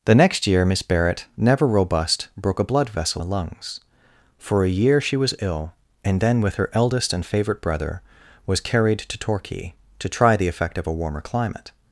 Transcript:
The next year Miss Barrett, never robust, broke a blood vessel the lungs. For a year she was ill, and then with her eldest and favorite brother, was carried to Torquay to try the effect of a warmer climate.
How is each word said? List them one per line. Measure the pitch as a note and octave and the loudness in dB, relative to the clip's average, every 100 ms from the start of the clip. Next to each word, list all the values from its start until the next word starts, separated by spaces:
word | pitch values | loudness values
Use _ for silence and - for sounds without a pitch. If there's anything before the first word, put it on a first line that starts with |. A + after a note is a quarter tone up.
The | - | 6
next | A2+ F#3 - - | 6 6 4 2
year | F#2 | 4
Miss | F#2 F#2+ | 4 0
Barrett, | - F2 E2+ F2 - - | 0 0 2 -2 -10 0
never | A2 C3+ C#3 | 2 4 4
robust, | G#2 F2+ E2 D#2+ - - | 2 2 0 0 -4 -6
broke | - G2+ F#2+ | -4 -4 -2
a | |
blood | G2 C3+ C3 | 0 0 -2
vessel | G#2 E2 - | -4 -6 -6
the | |
lungs. | E2+ G2 E2+ - - - _ _ _ _ _ _ | -4 -4 -6 -10 -16 -18 _ _ _ _ _ _
For | - G2+ | -2 2
a | F#2 | 2
year | F#2 A#2+ C#3+ | 2 4 2
she | - C3+ | 2 -2
was | C3 - | -2 -2
ill, | G2 D#2+ D#2 _ _ _ | -4 -4 -8 _ _ _
and | G2+ F#2+ | -2 2
then | A2 A#2+ | 2 2
with | G2+ | 0
her | - F#2+ | 0 -2
eldest | A2 A#2+ B2 - | 0 0 0 -4
and | F2+ | -6
favorite | - G#2 G#2 G2+ | -2 -2 -2 -4
brother, | E2+ D#2 D2+ F#2+ _ _ - - - | -4 -4 -4 -8 _ _ -20 -14 -2
was | F#2 | -2
carried | - A#2+ A2 G#2+ | 0 2 2 0
to | - - | -6 -10
Torquay | - G#2 - F2 E2+ _ _ _ | -4 -6 -6 -12 -12 _ _ _
to | F#2 | -8
try | - A#2 G#2 | 2 4 4
the | F2+ | 0
effect | - E2+ - | 0 -4 -4
of | E2 | -6
a | |
warmer | D#2+ D#2+ D2 | -4 -4 -6
climate. | - A#2 A2+ - - _ _ | -6 -4 -4 -8 -16 _ _